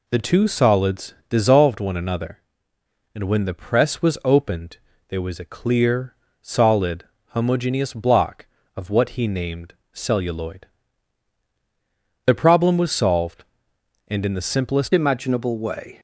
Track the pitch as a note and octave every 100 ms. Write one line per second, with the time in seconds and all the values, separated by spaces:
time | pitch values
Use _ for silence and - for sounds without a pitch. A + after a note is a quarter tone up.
0 | _ B2 - F#3 G#3+ - A#2+ G2+ F#2+ G2
1 | - _ _ A#2 G#2 C3+ D3 A2 G2 F2+
2 | F2+ F2+ - - _ _ _ _ _ _
3 | _ G#2+ F#2+ G#2+ F#2 F2+ - A#2 D3 -
4 | E3 D3+ B2+ C#3 - E2+ E2+ - _ _
5 | _ F#2+ F2+ E2+ F2 - A#2+ B2 A#2+ B2
6 | B2+ _ _ _ - - A2 G#2+ F2+ E2+
7 | - _ _ A#2 A#2+ B2+ B2 C3 C3+ A#2
8 | B2 A2+ E2 - - _ _ - F#2 G#2
9 | B2 - A#2 F#2+ F2 E2+ E2+ _ _ -
10 | - A2 F2 E2 E2 F2+ - _ _ _
11 | _ _ _ _ _ _ _ _ _ _
12 | _ _ - B2 E3 E3+ F3 F3 F3 -
13 | G#2 F2 E2+ _ _ _ _ _ _ _
14 | _ G#2 G2 F#2+ - C3+ B2+ C#3 C3+ F3+
15 | D3+ B2+ C3 B2 B2 A2+ A2 - - -